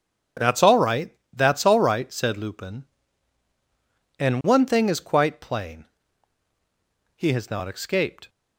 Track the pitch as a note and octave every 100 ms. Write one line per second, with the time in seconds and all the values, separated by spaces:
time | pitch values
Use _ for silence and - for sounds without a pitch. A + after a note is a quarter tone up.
0 | _ _ _ - A#2+ B2 F#3 A#3+ A#2+ A#2+
1 | F3 _ _ B2 C3+ C#3+ G3 A3+ D3 G#2+
2 | - - A#2+ G#2 G#2+ G2+ F#2+ A2+ - _
3 | _ _ _ _ _ _ _ _ _ _
4 | _ _ C3+ B2+ E3+ C4 B3+ A#3 A3 E3
5 | - D3+ D3+ D3+ - A#2+ F2 D#2+ - _
6 | _ _ _ _ _ _ _ _ _ _
7 | _ _ E3 B2 - G#2+ F#2 - - F#3+
8 | D3 - - _ _